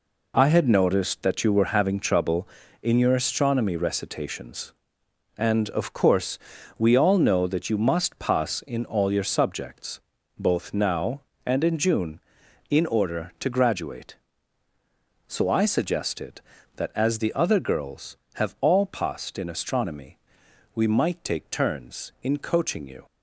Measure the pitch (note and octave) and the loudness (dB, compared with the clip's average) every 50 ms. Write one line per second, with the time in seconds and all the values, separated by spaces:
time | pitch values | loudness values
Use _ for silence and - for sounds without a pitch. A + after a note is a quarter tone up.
0 | _ _ _ _ _ _ - B2+ C3+ D3 D#3+ F3 D#3 B2+ G#2+ G2 F#2 F2+ F#2 G2 | _ _ _ _ _ _ 2 4 4 6 6 4 4 6 4 4 4 4 2 2
1 | F#2 - - _ - F#2+ F#2 - - A2 G2+ G2+ F#2+ - G#2+ G#2 G2 G2 G2 G2+ | 0 -2 -6 _ -2 -2 0 2 0 2 4 4 2 2 2 0 2 0 -2 -4
2 | - - G2+ F2 E2 E2+ E2 F2 F#2 - - - - - _ _ - A#2 A#2 B2 | -2 2 2 2 2 2 0 -2 -2 -6 -18 -20 -20 -20 _ _ -2 0 2 2
3 | B2 B2 B2+ B2+ - - - - C#3+ C#3 C#3 C3 A2+ G2 F2 E2 E2+ E2 - - | 4 2 2 0 0 -4 -2 0 0 2 2 0 0 0 -2 0 -2 -2 -2 -4
4 | - - - - D2 C#2+ - - B1+ A#1+ - - - - _ _ _ _ _ _ | -10 -10 -8 -8 -8 -8 -8 -12 -12 -12 -12 -14 -14 -14 _ _ _ _ _ _
5 | _ _ _ _ _ _ _ - A2+ A2+ A2+ A2+ A2 G#2+ - A2 G#2+ - _ - | _ _ _ _ _ _ _ -2 0 2 2 2 0 0 -4 -4 -6 -6 _ 2
6 | - D#3 G#2+ F#2 - - - - - - - - - - - - A2+ A#2 A#2+ B2+ | 4 4 4 4 0 -6 -12 -12 -16 -20 -20 -20 -20 -20 -4 0 4 4 6 6
7 | D3 F3+ G3+ F#3+ D3+ A2+ F#2+ F#2 F2+ F2+ F#2 F2+ - - A2 G2+ A2 A#2+ D3+ F3 | 6 4 4 4 4 4 4 2 2 0 -2 -4 -2 -2 -2 0 2 2 2 0
8 | - - - _ - - F#2+ D#2+ D#2 - - - - - A#2+ A#2 A#2+ - G#2 G#2+ | -2 -6 -8 _ -2 0 0 0 0 -2 -6 -10 -8 -6 -6 -6 -6 -2 0 0
9 | G2 G2 G2+ G2+ G2 - - - C#3 G2 - - C2+ B1+ - _ - - - - | 2 2 2 0 -2 0 0 0 0 0 -2 -8 -10 -10 -14 _ -14 -14 -14 -16
10 | _ _ _ _ _ _ _ - F#2+ F#2 F2+ E2+ - - - G2+ G#2 F#2+ F2 E2 | _ _ _ _ _ _ _ -2 0 2 2 2 -2 -4 -2 0 0 0 0 0
11 | E2+ G#2 C3+ C#3+ _ _ _ _ _ B2 B2+ C#3 D3+ E3+ E3+ D3 D#3 F#3 E3 A2 | -2 -2 -4 -6 _ _ _ _ _ -2 0 2 2 0 0 0 0 0 0 0
12 | F2 D#2+ D#2 - _ _ _ _ _ _ _ _ _ _ C#3+ D3+ E3+ - A2+ A2+ | -2 -4 -6 -12 _ _ _ _ _ _ _ _ _ _ 0 0 2 2 0 0
13 | G2 E2+ E2+ E2+ E2 F2+ _ _ - C3+ A#2 B2+ B2+ A#2+ G#2+ F#2 E2+ C#2+ C2 B1 | 0 0 -2 -6 -6 -8 _ _ -6 -4 2 2 2 2 2 -2 -6 -8 -10 -12
14 | - - - _ _ _ _ _ _ _ _ _ _ _ _ _ _ _ _ _ | -14 -18 -20 _ _ _ _ _ _ _ _ _ _ _ _ _ _ _ _ _
15 | _ _ _ _ _ _ - - G2+ F2+ G#2 D3+ G#3 G#3+ - - - - F2+ D#2 | _ _ _ _ _ _ -4 -2 0 2 2 2 2 0 0 -2 -2 0 -2 -2
16 | - - - - D2 B1+ - - _ _ - - _ _ _ - F2 - _ G#2+ | -2 -6 -8 -8 -10 -12 -12 -20 _ _ -20 -20 _ _ _ -6 -6 -4 _ 0
17 | A2 A2+ A2+ G#2+ A2 G#2+ - - D#3+ F3+ G#3+ F#3 A#2+ G#2+ F2+ D#2 C#2+ C#2 C#2+ - | 0 0 0 -2 -2 -2 0 -2 0 0 0 0 0 0 -2 -2 -2 -6 -10 -12
18 | - - - _ _ _ _ - A2 G2+ - _ - D3+ F3 G3 G3+ - - - | -14 -18 -18 _ _ _ _ -4 -4 -4 -4 _ 2 2 2 2 2 -2 -4 -4
19 | F2+ D2+ C#2 - - - - - F2+ E2+ E2 - - - C3 B2+ A2+ F2+ D2+ C#2+ | -4 -4 -4 -6 -12 -10 -8 -6 -6 -6 -6 -8 -6 -4 -2 -2 -2 -2 -6 -10
20 | C2+ C#2+ - _ _ _ _ _ _ _ _ _ _ _ _ A2+ A2 G#2+ G#2+ A#2 | -14 -18 -20 _ _ _ _ _ _ _ _ _ _ _ _ 0 2 2 4 2
21 | C#3+ F3 F3 _ _ - E2+ D#2 _ _ - - C#3 A2 D#2+ C2+ B1 - - - | 2 0 -2 _ _ -4 -4 -4 _ _ -2 -2 0 0 -2 -4 -10 -14 -14 -14
22 | - - _ _ - C3 C#3+ C#3+ - - - E3+ E3 - - E2 D2 C2 C2 B1+ | -14 -16 _ _ -2 -2 -2 -2 -2 0 0 0 0 -2 -6 -8 -10 -10 -14 -16
23 | - _ _ _ | -18 _ _ _